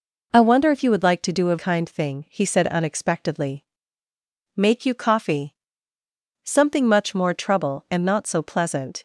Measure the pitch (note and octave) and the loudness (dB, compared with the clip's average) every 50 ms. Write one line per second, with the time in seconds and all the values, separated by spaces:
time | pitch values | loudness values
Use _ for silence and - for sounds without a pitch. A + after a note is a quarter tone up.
0 | _ _ _ _ _ _ - A#3 A#3 A3 A#3+ C4+ C#4 D#4 C#4+ C4 - B3 G#3+ F#3 | _ _ _ _ _ _ 4 4 6 6 4 4 4 2 0 2 2 0 2 2
1 | F#3 F3+ F3+ F3 - - E3 F#3+ F3+ F3 E3+ E3+ - F#3+ F3 E3+ E3+ - _ - | 2 2 0 0 -2 -4 -2 0 0 0 -2 -2 -2 -2 -2 -2 -2 -4 _ -6
2 | D#3 C#3+ C3+ C#3 D3 _ _ - G3+ - - F#3+ F3 - - E3+ E3 D3+ - - | -6 -4 -6 -10 -12 _ _ -4 -4 0 0 0 0 0 -2 -2 -4 -4 -6 -4
3 | - - E3+ - _ G3+ - - D3 C#3 C3+ C#3+ _ _ _ _ _ _ _ _ | -4 -4 -4 -2 _ -6 -4 -4 -6 -6 -6 -10 _ _ _ _ _ _ _ _
4 | _ _ _ _ _ _ _ _ _ _ _ - G3 G#3 A#3+ _ - C4 A#3+ - | _ _ _ _ _ _ _ _ _ _ _ 0 2 2 2 _ -2 -4 -4 -2
5 | - A#3 A3 A3 - - D#3 C#3+ C#3+ D3 _ _ _ _ _ _ _ _ _ _ | 0 0 0 0 0 -2 -4 -4 -4 -8 _ _ _ _ _ _ _ _ _ _
6 | _ _ _ _ _ _ _ _ _ - - C#4 D4 D4 - D4+ B3+ A#3 G#3 G#3 | _ _ _ _ _ _ _ _ _ 0 2 2 2 2 2 0 2 4 2 2
7 | G3+ - - F#3 F3+ F3+ F3 - - - G3 F#3+ D#3+ C#3 C#3 C#3+ _ _ F3+ F3 | 2 -2 -4 -2 -2 -2 -2 -4 -2 -2 -2 0 0 -4 -6 -8 _ _ -4 -2
8 | F3 F#3 G3+ - - - - E3 D3+ - - F#3 E3+ E3 - C#3+ C3 B2 - - | 0 0 -2 -2 -4 -2 -4 -4 -4 -2 -4 -2 -2 -2 -4 -6 -6 -8 -12 -14